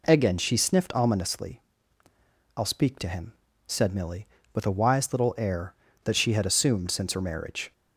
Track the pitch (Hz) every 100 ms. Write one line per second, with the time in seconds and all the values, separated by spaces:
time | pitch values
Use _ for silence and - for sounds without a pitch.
0 | - 160 117 90 - 113 - 185 - 127
1 | 120 101 90 - - 127 _ _ _ _
2 | _ _ _ _ _ - 107 - 139 -
3 | 101 87 87 _ _ _ - - 101 98
4 | 85 90 - _ _ - 104 95 117 135
5 | 131 127 123 - 104 87 90 _ _ _
6 | - 107 - 107 95 - 147 107 90 -
7 | 95 95 92 80 - - - _ _